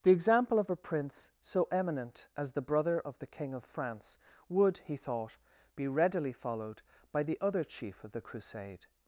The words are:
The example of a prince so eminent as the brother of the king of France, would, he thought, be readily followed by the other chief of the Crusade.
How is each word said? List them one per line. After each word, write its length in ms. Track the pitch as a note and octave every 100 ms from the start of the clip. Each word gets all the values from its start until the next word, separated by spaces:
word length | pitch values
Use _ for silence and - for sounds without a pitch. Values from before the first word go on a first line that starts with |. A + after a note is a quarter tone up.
The 80 | F#3
example 460 | F#3 G#3+ A#3 B3 A3
of 140 | F#3+
a 40 |
prince 560 | F3 - D#3 C#3+ - - _
so 260 | - F#3 E3+
eminent 560 | F#3 F3+ C#3+ A#2+ - -
as 180 | - C#3+
the 80 | C#3
brother 400 | B2+ D3+ D#3 E3+
of 200 | D3 -
the 80 | C3+
king 260 | - C#3+
of 120 | C3
France, 520 | - - B2+ A2 - - - - _
would, 300 | F3+ G3 F3+
he 100 | -
thought, 420 | C#3+ - A#2 A2 - _ _ _
be 140 | - C#3
readily 420 | C3+ F3+ F#3 C#3+
followed 520 | A#2+ B2 A2+ A2 G#2+ _ - _
by 120 | D3
the 140 | D3+ -
other 240 | G3 F#3
chief 400 | D3+ - A2 -
of 80 | G#2+
the 80 | A#2
Crusade. 640 | - A#2 - A2+ G2+ F#2 - _